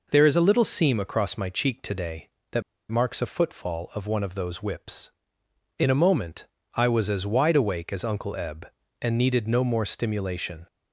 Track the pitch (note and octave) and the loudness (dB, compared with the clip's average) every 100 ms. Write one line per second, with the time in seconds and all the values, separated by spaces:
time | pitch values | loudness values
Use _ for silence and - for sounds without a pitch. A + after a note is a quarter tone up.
0 | _ D3 D3+ D3+ F3 G#3+ A3+ - D3+ A2+ | _ 6 6 6 4 4 4 4 2 2
1 | F#2+ A2+ G2+ - F#2+ - C#3 A#2+ - F#2+ | 0 -2 -2 -2 -4 -2 -2 -2 -8 -6
2 | E2+ D#2+ - _ _ A#2+ - _ - A2+ | -6 -8 -14 _ _ -4 -4 _ -4 0
3 | B2 - A2 - E3 - F2+ E2 F2 G#2+ | 0 -2 -4 0 -2 -2 -6 -6 -6 -6
4 | G2 G#2+ G2 F#2+ F2+ E2+ G#2 F2 - - | -2 -2 -2 -4 -6 -4 -6 -6 -8 -8
5 | - _ _ _ _ _ _ - C3+ C3+ | -10 _ _ _ _ _ _ -2 0 4
6 | F3+ D#3+ F2 - - _ _ - B2 A#2 | 4 2 -2 -10 -16 _ _ 0 2 2
7 | G2+ G2 G2+ A2+ D#3 D#3 G#2+ F2 E2+ F#2 | 2 -2 0 0 2 2 2 -2 -4 -4
8 | A#2 G#2 G2+ G2 E2+ D2+ - _ _ _ | -2 -4 -4 -6 -6 -8 -14 _ _ _
9 | A#2+ A2+ B2+ B2 G#2+ A#2+ B2+ A#2 G#2 - | -2 2 2 2 0 0 2 0 -2 -2
10 | A2+ G#2+ F#2+ F2+ - E2 E2 _ _ | -2 -2 -4 -4 -8 -10 -16 _ _